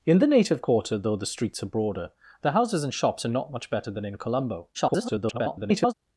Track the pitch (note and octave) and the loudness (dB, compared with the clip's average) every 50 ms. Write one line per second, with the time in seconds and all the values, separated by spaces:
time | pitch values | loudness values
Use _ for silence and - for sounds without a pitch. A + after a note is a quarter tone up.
0 | _ D#3 E3 F#3+ C#4 D4 D4 B3 G3+ - D#3+ - - - B2 A2 - - A2 G#2 | _ 6 6 6 6 6 6 4 6 4 0 0 2 2 2 2 2 0 -4 -2
1 | G2 A2 G#2+ G2+ G2+ - - - A#2+ G#2 - - A2+ F#2+ - A2 G#2+ G#2+ F#2+ F2+ | 0 0 0 0 -2 -6 -4 -2 -4 -4 -4 -6 -10 -4 -2 -2 -2 -2 -2 -4
2 | F2 F2 _ _ _ - - _ - D3 C#3+ G#3 B3 A3+ G#3+ D#3+ C#3+ C3+ - - | -8 -10 _ _ _ -20 -20 _ -2 2 2 2 0 2 0 -2 -2 -2 -2 0
3 | - A#2 - - - A#2 A#2 C3 - - C#3 A#2 - - - G#2+ - - G2 G#2 | 0 0 0 0 -4 -2 -2 -2 -4 -4 -8 -10 -6 -4 -4 -4 -4 -6 -8 -8
4 | G2+ G2+ G2+ - - A#2+ A#2 C3 C#3 A#2 G2 E2+ - _ _ - - C#3 - G3 | -8 -8 -10 -8 -4 -2 -2 -2 -2 -2 -6 -8 -10 _ _ -2 0 2 2 0
5 | A#3 - - - F#3+ - - A#2 A2+ - - F#2+ G#2 G2+ G3 - A#3+ A#3+ A3+ _ | 0 -2 -4 -2 -2 -2 0 0 -2 -2 -2 -6 0 0 2 2 2 0 0 _
6 | _ _ _ | _ _ _